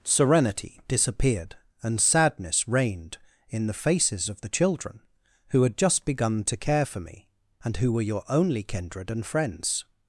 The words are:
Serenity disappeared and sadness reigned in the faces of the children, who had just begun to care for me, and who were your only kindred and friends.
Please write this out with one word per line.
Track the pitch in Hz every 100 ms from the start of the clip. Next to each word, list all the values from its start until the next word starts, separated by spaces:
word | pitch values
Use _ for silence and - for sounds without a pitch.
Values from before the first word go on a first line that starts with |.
Serenity | - - 135 165 117 - - - -
disappeared | 127 - - 135 104 82 - _ _
and | 113 113
sadness | - 165 156 - 90 - -
reigned | 127 123 90 82 - - _ _
in | 110 110
the |
faces | 107 147 175 - 98 98
of | 101
the | 104
children, | - 185 170 - 110 _ _ _ _ _
who | 135
had | 127 101
just | - - -
begun | 135 113 110
to | 101 117
care | - 147 143
for | -
me, | 80 - _ _ _ _
and | 117 107
who | 123
were | 117
your | 107 104 -
only | 139 185 117
kindred | 98 95 87 95 92
and | 113 107
friends. | 156 147 87 - - - _